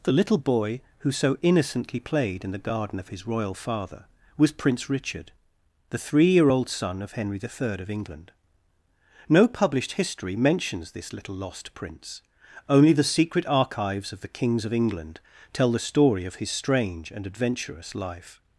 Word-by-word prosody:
The -, -, +2 dB
little 210 Hz, +2 st, +3 dB
boy 120 Hz, -3 st, -1 dB, 0.2 s
who 140 Hz, -, -1 dB
so 135 Hz, 0 st, +1 dB
innocently 145 Hz, -8 st, +2 dB
played 120 Hz, -, -2 dB
in 95 Hz, -, -7 dB
the 100 Hz, +1 st, -9 dB
garden 110 Hz, -4 st, -4 dB
of 95 Hz, -, -14 dB
his 100 Hz, +1 st, -12 dB
royal 115 Hz, -4 st, -3 dB
father 105 Hz, -1 st, -7 dB, 0.3 s
was 155 Hz, 0 st, +5 dB
Prince 140 Hz, -5 st, -1 dB
Richard, 135 Hz, -1 st, -5 dB, 0.6 s
the -, -, -4 dB
three 160 Hz, +5 st, +5 dB
year 170 Hz, -6 st, +7 dB
old 130 Hz, -2 st, +3 dB
son 95 Hz, +2 st, -4 dB
of 100 Hz, -, -11 dB
Henry 100 Hz, -4 st, -5 dB
the 120 Hz, +5 st, -9 dB
Third 110 Hz, -9 st, -5 dB
of 90 Hz, -, -12 dB
England. 95 Hz, -6 st, -9 dB, 1.0 s
No 180 Hz, +9 st, +8 dB
published 195 Hz, -, 0 dB
history 110 Hz, -, -4 dB
mentions 125 Hz, -, 0 dB
this -, -, -11 dB
little 100 Hz, -, -11 dB
lost 95 Hz, -1 st, -11 dB
prince; -, -, -12 dB, 0.5 s
only 145 Hz, +3 st, +8 dB
the 150 Hz, -1 st, +3 dB
secret 160 Hz, +4 st, +2 dB
archives 105 Hz, -7 st, -1 dB
of 105 Hz, -, -15 dB
the -, -, -13 dB
kings 115 Hz, -3 st, -1 dB
of 110 Hz, -, -6 dB
England 100 Hz, -9 st, -2 dB, 0.3 s
tell 125 Hz, -2 st, +2 dB
the 115 Hz, -1 st, 0 dB
story 135 Hz, -11 st, +3 dB
of 90 Hz, -1 st, -9 dB
his 110 Hz, -, -6 dB
strange 100 Hz, -, -1 dB
and 100 Hz, -1 st, -11 dB
adventurous 100 Hz, -6 st, -5 dB
life. 90 Hz, -3 st, -10 dB
115 Hz, 175 wpm, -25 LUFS, 100-140 Hz, 1.0 s, No